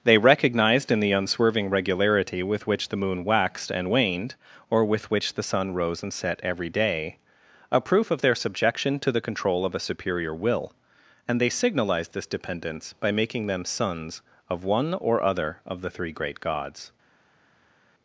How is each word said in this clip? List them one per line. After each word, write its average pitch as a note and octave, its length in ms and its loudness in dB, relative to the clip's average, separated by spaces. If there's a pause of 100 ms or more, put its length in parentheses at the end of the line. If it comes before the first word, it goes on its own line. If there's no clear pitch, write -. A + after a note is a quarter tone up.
They A2+ 140 8
recognized A#2+ 720 4
in A2+ 80 4
the G2+ 120 4
unswerving G2+ 580 2
regularity F#2+ 720 2
with G2+ 240 -2
which G2+ 240 0
the G#2+ 80 -4
moon F#2+ 260 -2
waxed G2+ 460 0
and F2+ 220 -2
waned, G#2+ 420 0 (360)
or A2+ 140 4
with G#2+ 280 0
which G#2 240 -2
the G#2+ 80 -4
sun F#2+ 320 -2
rose E2+ 260 -2
and G2 100 -8
set - 300 -4
every F2 280 -4
day, F2 500 -2 (520)
a B2+ 120 2
proof G#3+ 280 2
of D3 120 0
their B2 140 4
subjection A#2 640 0
to C3 120 0
the A#2 80 0
control F#2+ 460 0
of F2+ 80 -2
a F2+ 60 -2
superior E2+ 540 -4
will, F2+ 380 -2 (560)
and A#2+ 120 0
they A#2+ 100 4
signalized G#2 640 0
this F#2+ 120 -6
dependence E2 680 -8
by G#2 180 0
making A2 340 -2
them F#2 200 -4
sons E2+ 560 -4 (260)
of F2+ 160 -4
one B2 300 0
or A2+ 280 0
other F2 440 0
of F2+ 160 -8
the F2+ 80 -6
three E2+ 240 -8
great D2 260 -6
gods. D2 520 -6 (1120)